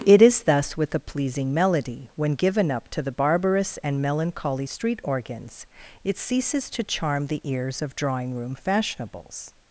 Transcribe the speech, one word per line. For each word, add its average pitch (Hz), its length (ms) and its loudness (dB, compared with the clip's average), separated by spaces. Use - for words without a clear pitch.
It 202 160 10
is 233 220 8
thus 143 340 2
with 156 200 -2
a 151 40 0
pleasing 135 540 -4
melody 139 600 0
when 151 180 0
given 185 380 2
up 123 180 -4
to - 140 -4
the 131 80 -4
barbarous 180 720 2
and 139 180 0
melancholy 143 640 -2
street 226 400 -4
organs 123 600 -6
it 196 140 -2
ceases - 520 -2
to - 120 -6
charm 143 460 -2
the 151 140 -4
ears 131 380 -4
of 139 140 -6
drawing 127 400 -2
room 123 200 -6
fashionables. - 1000 -4